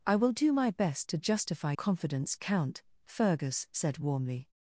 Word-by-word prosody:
"I 200 Hz, -, +5 dB
will 245 Hz, +4 st, +5 dB
do 300 Hz, +6 st, +3 dB
my 265 Hz, -4 st, +3 dB
best 180 Hz, -10 st, -1 dB
to 170 Hz, -, -1 dB
justify 175 Hz, -5 st, 0 dB
confidence, 155 Hz, -4 st, -1 dB
count," 175 Hz, -9 st, -1 dB, 0.2 s
Fergus 155 Hz, -, 0 dB
said 150 Hz, -4 st, -1 dB
warmly. 130 Hz, -3 st, -3 dB
165 Hz, 155 wpm, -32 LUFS, 145-210 Hz, 0.2 s, I